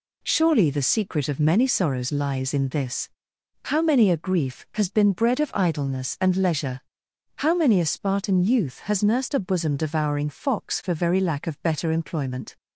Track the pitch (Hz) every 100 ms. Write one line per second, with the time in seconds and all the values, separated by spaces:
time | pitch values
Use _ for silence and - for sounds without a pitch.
0 | _ _ - - 320 285 156 143 135 -
1 | 196 151 143 139 151 190 254 - 165 131
2 | 127 143 143 135 131 139 135 147 127 -
3 | - _ _ _ _ _ - 302 330 269
4 | 202 165 - 185 131 - - - 190 -
5 | 208 190 233 247 302 - 175 151 139 131
6 | 131 - 185 185 190 156 135 131 _ _
7 | _ _ _ - 294 349 294 196 160 -
8 | 196 196 202 185 185 254 139 - - 208
9 | 208 240 262 269 185 180 160 139 156 156
10 | 151 147 147 - - 240 - - - 160
11 | 170 185 185 143 - 147 170 160 165 160
12 | - 160 135 127 - - _